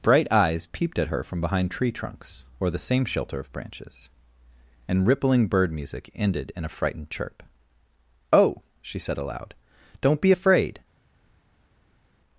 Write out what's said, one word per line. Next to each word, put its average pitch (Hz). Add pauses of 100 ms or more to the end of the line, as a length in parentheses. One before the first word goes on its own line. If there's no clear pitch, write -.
Bright 139
eyes 85
peeped -
at 78
her 69
from 87
behind 92
tree 123
trunks, - (120)
or 92
the 87
same 127
shelter -
of 67
branches, - (800)
and 92
rippling 127
bird 95
music 71
ended 85
in 85
a 78
frightened 78
chirp, - (920)
"Oh," 185 (180)
she -
said 78
aloud, 69 (480)
"don't 147
be 185
afraid!" 180 (1600)